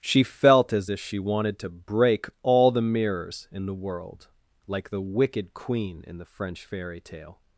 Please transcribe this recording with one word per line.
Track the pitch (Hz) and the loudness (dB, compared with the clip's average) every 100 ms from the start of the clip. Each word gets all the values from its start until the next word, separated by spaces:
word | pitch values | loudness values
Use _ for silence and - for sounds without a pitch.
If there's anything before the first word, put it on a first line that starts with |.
She | - 135 | 2 2
felt | 127 - 139 131 123 | 2 4 6 6 4
as | 107 92 | -2 -2
if | 98 | -8
she | - 104 | -6 -6
wanted | 95 104 107 101 | -2 0 -2 -4
to | 92 | -12
break | 87 - 107 123 107 - _ | -12 -4 2 4 2 -4 _
all | 131 127 127 | 2 6 6
the | 120 | 4
mirrors | 113 113 110 90 87 - - | 0 0 0 -2 -8 -14 -14
in | 98 95 | -8 -6
the | |
world, | 95 95 87 - - - _ _ _ - | -6 -6 -8 -10 -18 -20 _ _ _ -6
like | 98 - | -6 -4
the | 98 | -6
wicked | 95 101 131 113 92 | -4 0 0 0 -8
queen | - - 120 101 80 - | -12 -4 -4 -4 -8 -14
in | 85 | -14
the | |
French | 85 - 95 87 | -16 -8 -8 -8
fairy | - 98 90 85 | -10 -10 -8 -12
tale. | - 82 78 - _ | -14 -16 -16 -20 _